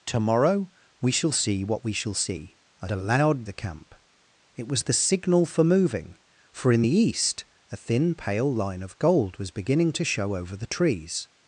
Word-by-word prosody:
"Tomorrow 125 - +2 0.3
we 125 - +2
shall 165 +5 +2
see 100 -6 +1
what 105 +2 -4
we 110 -2 -4
shall 105 +1 -3
see," - - -4 0.2
I - - -9
a 105 - -2
loud 130 +6 +1
the 100 -3 -11
camp. 95 -6 -12 0.6
It 120 -2 -10
was 135 -5 -1
the 135 - -1
signal 175 +5 +3
for 165 +1 +2
moving, 180 +1 +1 0.3
for 125 - +1
in 115 0 +4
the 115 - +3
east 220 - +2 0.3
a - - -8
thin 155 +9 0
pale 125 -1 -2
line 95 -6 -4
of 95 0 -14
gold 150 - +2
was 100 -2 -8
beginning 140 - 0
to 170 +1 -2
show 100 -8 -1
over 90 +2 -9
the 115 - -9
trees. 115 - -2
120 Hz, 190 wpm, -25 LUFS, 100-160 Hz, 0.6 s, in